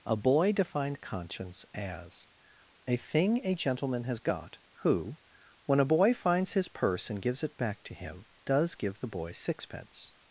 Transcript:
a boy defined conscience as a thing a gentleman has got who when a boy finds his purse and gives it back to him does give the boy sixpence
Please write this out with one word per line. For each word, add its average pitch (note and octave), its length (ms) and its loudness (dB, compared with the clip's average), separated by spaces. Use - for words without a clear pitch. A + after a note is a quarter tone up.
a A2+ 100 2
boy C3+ 360 4
defined D3 500 -2
conscience F2+ 720 -6
as F2 540 -8
a B2 100 2
thing G#3 480 2
a F#3+ 100 2
gentleman B2+ 500 0
has B2 140 -2
got E2+ 400 -4
who G#2+ 360 2
when C#3 140 4
a C#3 60 6
boy E3+ 280 4
finds F#3 400 0
his F#3 140 2
purse - 420 0
and G2+ 120 -4
gives B2 220 -2
it D3+ 140 -6
back A2 260 -2
to - 100 -12
him F#2 320 -12
does D3+ 300 2
give G2 240 -4
the B2+ 80 -4
boy F2 240 -6
sixpence - 880 -6